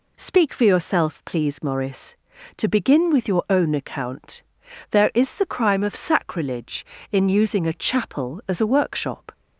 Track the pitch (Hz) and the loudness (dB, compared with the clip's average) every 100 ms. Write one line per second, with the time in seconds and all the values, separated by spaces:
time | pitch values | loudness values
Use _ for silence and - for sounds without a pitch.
0 | _ - - 359 320 - 220 180 - 180 | _ -14 0 2 2 2 4 4 2 0
1 | 156 - - 165 151 - 147 135 135 135 | 0 -2 -6 -2 -2 -2 -4 -2 -4 -8
2 | - - _ - - - 208 208 214 302 | -18 -20 _ -20 -20 -4 0 2 4 4
3 | 349 294 - 180 - 190 165 147 - - | 4 2 2 -2 2 2 2 0 -4 -6
4 | 127 127 - - _ _ - - - 208 | -6 -8 -12 -14 _ _ -20 -20 -2 2
5 | 208 233 262 - 403 - 220 196 202 - | 2 2 0 -2 -6 0 0 2 -2 -4
6 | - 320 - 175 139 123 - - - - | 0 -2 0 -6 -4 -6 -8 -14 -14 -20
7 | - 196 190 196 214 202 165 160 - 262 | -2 0 2 2 2 0 -2 -2 -2 -2
8 | - - 127 165 - 175 214 269 - - | -4 -8 -8 -8 -6 -2 2 2 0 -4
9 | 135 - - _ _ | -6 -8 -14 _ _